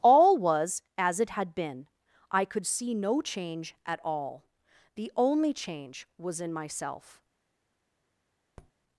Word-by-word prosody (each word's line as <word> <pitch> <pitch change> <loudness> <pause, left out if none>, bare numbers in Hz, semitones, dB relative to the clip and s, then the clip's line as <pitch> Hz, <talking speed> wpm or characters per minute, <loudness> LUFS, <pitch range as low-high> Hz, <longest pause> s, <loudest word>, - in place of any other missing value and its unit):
All 325 +11 +11
was 165 - +1 0.2
as 180 0 +2
it 230 -4 +1
had 190 -3 -4
been, 150 -6 -6 0.4
I 190 0 +4
could 210 -3 -5
see 245 +6 0
no 220 +8 +1
change 165 - -7
at 165 -1 -4
all, 150 -5 -5 0.5
the 215 +1 -8
only 295 +4 +4
change 145 - -9
was 175 -1 -6
in 170 -1 -6
myself. 155 -1 -8
180 Hz, 125 wpm, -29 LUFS, 160-225 Hz, 0.5 s, All